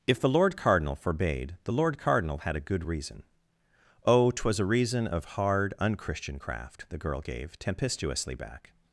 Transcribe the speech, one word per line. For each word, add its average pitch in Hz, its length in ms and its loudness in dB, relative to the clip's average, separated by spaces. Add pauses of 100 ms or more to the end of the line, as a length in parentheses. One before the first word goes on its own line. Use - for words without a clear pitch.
If 131 120 2
the 139 100 4
Lord 175 280 4
Cardinal 80 380 4
forbade, 80 680 -2
the - 80 -4
Lord 151 260 2
Cardinal 85 420 0
had 80 160 -2
a 76 40 -2
good 85 240 -2
reason."" 73 400 -6 (800)
Oh, 123 280 6
'twas 110 280 0
a 101 60 2
reason 117 420 0
of 85 180 -2
hard, 98 540 0
unchristian 92 600 -2
craft!" - 520 -12
the 78 100 -8
girl 71 220 -4
gave 65 380 -10
tempestuously - 760 -4
back. 55 380 -14 (200)